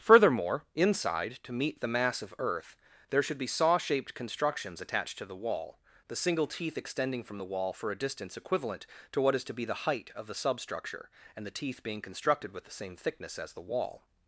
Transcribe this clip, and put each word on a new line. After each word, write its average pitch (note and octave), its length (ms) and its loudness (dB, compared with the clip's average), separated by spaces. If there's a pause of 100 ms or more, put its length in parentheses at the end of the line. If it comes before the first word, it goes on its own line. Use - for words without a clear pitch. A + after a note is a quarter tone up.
Furthermore, C#3 720 8
inside, G#2+ 600 2 (100)
to - 80 -12
meet B2+ 280 -2
the B2 80 -2
mass A#2+ 360 0
of G#2+ 160 -12
earth, F#2 360 -2 (360)
there C#3 100 4
should C#3+ 160 -2
be C3 80 -4
saw E3 320 4
shaped C#3 380 -2
constructions A#2+ 680 -4
attached F#2+ 380 -4
to G#2+ 80 -8
the F#2 100 -10
wall, F#2 420 -4 (300)
the A#2 80 -8
single D#3+ 300 2
teeth D#3+ 320 -6
extending C3 440 -4
from G#2 160 -10
the G2 80 -6
wall F#2+ 280 -2
for A2 180 -4
a G2 80 -4
distance G#2 380 -6
equivalent B2+ 500 -2 (240)
to C#3+ 100 0
what C3+ 140 6
is B2+ 80 0
to A#2 120 -8
be A#2 100 -4
the G#2+ 180 -4
height C3 320 -2
of G#2+ 140 -10
the G#2 80 -8
substructure, - 760 -6 (240)
and G#2+ 100 -8
the G2 60 -6
teeth C3 320 -8
being G#2+ 180 -6
constructed G2 520 0
with F#2 100 -8
the - 80 -20
same F#2+ 240 -10
thickness - 460 -6
as D#2+ 140 -8
the E2+ 60 -10
wall. F#2+ 440 -4 (220)